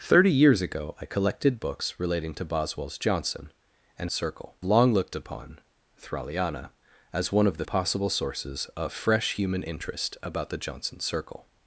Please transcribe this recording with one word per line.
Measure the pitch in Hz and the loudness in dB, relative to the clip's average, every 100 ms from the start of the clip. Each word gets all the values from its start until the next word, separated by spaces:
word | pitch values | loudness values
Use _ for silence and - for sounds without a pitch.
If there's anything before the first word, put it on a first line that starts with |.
Thirty | - 170 190 | 8 6 8
years | 135 147 104 | 8 8 6
ago | 90 78 76 - | 2 -4 -8 -10
I | |
collected | - - 98 - 139 123 | -6 0 0 2 0 2
books | 73 69 - - | -6 -4 -8 -4
relating | 90 85 80 | -2 -2 -4
to | 78 | -8
Boswell's | 82 80 76 - 73 - | -4 -2 -2 -6 -8 -4
Johnson | 110 90 - - 73 _ _ _ _ - | -2 0 -2 -8 -12 _ _ _ _ -10
and | 87 | -6
circle | - 80 - - _ | -4 -4 -6 -16 _
long | 92 107 123 | 2 6 6
looked | 104 - | 4 0
upon" | 80 - - - 76 _ _ _ _ | -8 -8 -12 -12 -18 _ _ _ _
Thraliana" | - 69 65 82 87 69 71 _ _ _ _ | -8 -6 -4 -2 -2 -4 -10 _ _ _ _
as | 87 85 | -4 2
one | 104 104 | 4 4
of | 80 | 2
the | |
possible | - 95 92 101 98 | -2 -2 0 -2 -2
sources | - 69 - 71 67 - | 0 -2 -4 -8 -8 -8
of | - 78 | -6 -6
fresh | - - 110 - | -2 2 2 2
human | - 95 92 | 0 0 0
interest | 82 80 - - - - | -4 -6 -6 -6 -8 -6
about | 78 82 78 | -6 -6 -4
the | 80 | -6
Johnson | - 67 - - | -6 -8 -10 -8
circle. | - 82 - - _ _ | -4 -4 -6 -14 _ _